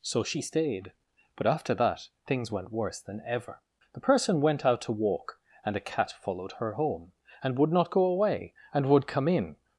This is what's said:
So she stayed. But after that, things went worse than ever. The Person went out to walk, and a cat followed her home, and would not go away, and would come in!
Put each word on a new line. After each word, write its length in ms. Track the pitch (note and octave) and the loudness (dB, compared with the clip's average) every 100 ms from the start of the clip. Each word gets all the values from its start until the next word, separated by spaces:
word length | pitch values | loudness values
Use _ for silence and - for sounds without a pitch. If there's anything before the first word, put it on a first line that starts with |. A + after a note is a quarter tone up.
So 220 | - A#2+ | -2 -2
she 180 | G#2 G#2 | -2 -6
stayed. 520 | - D#3+ D#3 F#2+ F#2+ _ _ _ _ | -4 -2 -2 -4 -8 _ _ _ _
But 120 | - G#2 | -2 0
after 260 | D#3+ - | 0 -2
that, 340 | G#2 A#2 E2+ - _ - | 2 0 0 -12 _ -4
things 240 | C3 A2 | -2 -2
went 200 | G2+ F#2+ | -6 -4
worse 280 | A2 G2+ - | -4 -4 -6
than 220 | - G#2+ | -10 -10
ever. 360 | A#2 A#2+ - - _ _ _ | -4 -4 -6 -18 _ _ _
The 60 | - | -4
Person 420 | - C#4 - E3 | 2 4 4 2
went 240 | D3+ D3 | 2 4
out 160 | C3+ A#2+ | 2 2
to 100 | - | 0
walk, 480 | G#2+ G#2+ F2+ - - _ - | 0 0 0 -6 -18 _ -8
and 100 | - | -4
a 40 | G2+ | -4
cat 340 | - - G2+ - | -4 -2 -2 -4
followed 320 | - F#2 F#2+ | -6 -6 -8
her 200 | - A2+ | -6 -6
home, 380 | G#2 D3+ E2+ E2 _ _ - | -2 -4 -4 -12 _ _ -6
and 160 | C3 B2+ | -4 2
would 140 | D#3 | 4
not 180 | F3 E3 | 4 2
go 140 | G3 | 2
away, 500 | F#3 F3+ G#3 G#2+ F#2+ _ - | 2 2 0 -2 -6 _ -4
and 120 | D3 C3+ | -2 6
would 220 | C#3+ - | 4 4
come 200 | D3 C#3+ | -2 0
in! 280 | F3 E2 D2+ _ | 0 -2 -10 _